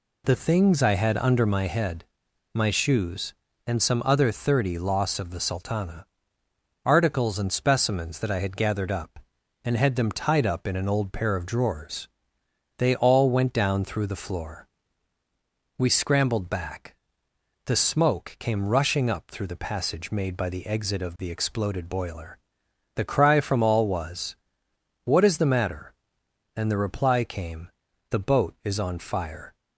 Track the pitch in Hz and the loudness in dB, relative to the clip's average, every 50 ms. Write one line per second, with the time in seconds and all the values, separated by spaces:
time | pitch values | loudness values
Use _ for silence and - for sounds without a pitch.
0 | _ _ _ _ _ - 127 - - - 165 180 196 202 180 143 135 107 101 95 | _ _ _ _ _ 2 2 2 2 2 4 4 6 4 4 4 4 2 4 4
1 | 107 110 110 110 - 127 127 120 117 104 98 98 95 87 - 117 110 92 85 82 | 2 2 0 2 2 2 4 4 4 2 2 0 0 -2 -2 -2 -2 -2 -4 -8
2 | - _ _ _ _ _ _ _ _ _ _ 113 107 107 98 - - 143 139 113 | -12 _ _ _ _ _ _ _ _ _ _ 0 0 0 0 0 2 2 2 2
3 | 92 85 87 - - - - _ _ _ _ _ _ - 120 113 - - 123 120 | 2 -2 -4 -8 -8 -10 -10 _ _ _ _ _ _ -4 0 0 2 2 0 0
4 | - 131 139 139 143 117 101 - - 151 143 131 104 92 87 85 87 98 95 98 | 2 2 2 4 4 0 0 -2 -2 0 0 2 0 0 -4 -2 -2 0 0 0
5 | 101 - - - 95 87 87 87 - - 90 85 - - 117 110 98 85 82 80 | 0 0 -2 -6 -6 -8 -4 -4 -4 -4 -4 -6 -6 -6 -6 -6 -4 -6 -10 -14
6 | - _ _ _ _ _ _ _ _ _ _ _ _ _ _ _ _ 123 143 170 | -18 _ _ _ _ _ _ _ _ _ _ _ _ _ _ _ _ 4 4 4
7 | 170 156 - 135 120 113 98 101 101 92 - - _ 139 135 127 - - 104 87 | 4 2 0 0 -2 0 0 -2 -2 0 -2 0 _ 2 2 2 2 0 -2 -4
8 | 82 85 85 - - 101 101 92 95 95 95 - 110 107 104 101 95 85 98 87 | -6 -8 -6 -6 -4 -2 -2 -2 -2 -4 -2 -2 0 0 0 -2 -2 -2 -4 -4
9 | 78 - _ - - _ _ _ _ _ _ _ _ 120 120 113 135 139 123 127 | -6 -10 _ -20 -20 _ _ _ _ _ _ _ _ -2 0 2 2 0 2 0
10 | 117 107 - - - - 160 156 123 101 85 82 _ 104 92 95 95 101 101 107 | 0 0 -2 -2 -2 2 2 2 2 2 -2 -2 _ -4 -2 -2 0 0 0 0
11 | 104 95 - - 117 110 98 92 90 90 - 120 127 113 82 76 76 - - - | -2 -4 -4 -2 -2 0 -2 -2 -4 -4 -2 0 0 0 -2 -4 -10 -12 -12 -12
12 | - _ _ _ _ _ _ _ _ _ _ _ _ _ _ - 127 127 127 - | -12 _ _ _ _ _ _ _ _ _ _ _ _ _ _ -2 0 0 2 4
13 | 120 127 131 135 139 131 123 127 131 127 - 120 104 98 98 98 98 - - 110 | 4 4 6 6 4 4 2 2 0 0 0 0 0 2 2 0 -2 -2 -4 -4
14 | 107 95 98 - - - 98 85 80 80 80 - - _ _ _ _ _ _ _ | -4 -4 -4 -8 -6 -6 -6 -6 -6 -10 -14 -16 -20 _ _ _ _ _ _ _
15 | _ _ _ _ _ _ _ _ _ _ _ _ _ _ _ - 127 123 - - | _ _ _ _ _ _ _ _ _ _ _ _ _ _ _ -2 0 2 2 0
16 | - - 143 139 139 127 117 107 92 87 - 92 87 78 - - _ - _ _ | 2 2 2 2 2 2 0 -2 -2 -4 -6 -6 -6 -8 -12 -14 _ -20 _ _
17 | _ _ _ _ _ _ _ _ _ _ _ _ _ - 117 - - - - 156 | _ _ _ _ _ _ _ _ _ _ _ _ _ 0 2 2 2 2 2 2
18 | 165 151 101 85 _ - - _ - 123 110 101 101 101 113 135 147 - - 147 | 2 2 2 0 _ -14 -16 _ -4 -2 -2 0 0 2 2 2 2 2 0 0
19 | 127 120 104 85 _ - - - 104 85 - - - - 107 95 - - - 80 | 0 0 -2 -4 _ -14 -8 -8 -6 -6 -6 -8 -6 -6 -6 -4 -4 -6 -6 -8
20 | 85 - 107 104 95 95 90 - 92 90 87 92 - - 107 110 107 98 101 90 | -8 -4 -4 -2 -2 -4 -2 -4 -4 -4 -4 -6 -4 -4 -4 -4 -2 -4 -4 -4
21 | 90 87 87 - 95 87 82 - - - - 110 107 104 95 92 85 87 92 95 | -4 -6 -6 -8 -8 -8 -6 -6 -6 -6 -4 -4 -4 -2 -4 -4 -6 -4 -4 -4
22 | 92 85 80 82 82 82 - _ _ _ _ _ _ _ _ _ _ _ _ - | -4 -4 -8 -10 -14 -16 -18 _ _ _ _ _ _ _ _ _ _ _ _ -4
23 | 107 - - - 143 147 151 151 - - 139 120 113 110 110 113 113 104 92 85 | -4 -2 4 6 6 6 6 4 4 2 2 2 4 4 4 4 2 0 -2 -4
24 | 80 82 92 - - - - _ _ _ _ _ _ _ _ _ _ _ _ _ | -4 -8 -10 -10 -10 -10 -12 _ _ _ _ _ _ _ _ _ _ _ _ _
25 | _ 120 135 175 196 208 165 - 165 139 131 123 110 92 - - - - _ _ | _ 2 4 6 6 4 4 4 2 2 4 2 0 -2 -4 -8 -16 -20 _ _
26 | _ _ _ _ _ _ _ _ _ _ _ 117 110 110 107 101 101 95 - - | _ _ _ _ _ _ _ _ _ _ _ -2 0 0 2 0 0 -2 -2 0
27 | 135 131 127 123 120 - - - 85 82 82 80 85 - _ _ _ _ _ _ | 2 2 2 2 0 -2 -6 -8 -8 -8 -10 -12 -14 -16 _ _ _ _ _ _
28 | _ _ - 107 95 - 139 131 95 - - _ _ 107 101 104 101 90 90 87 | _ _ -4 -4 0 2 2 2 2 0 -4 _ _ -4 -2 -2 -2 -4 -4 -6
29 | - - - 95 85 80 76 - - - _ _ _ _ _ | -6 -4 -4 -4 -4 -6 -10 -14 -16 -20 _ _ _ _ _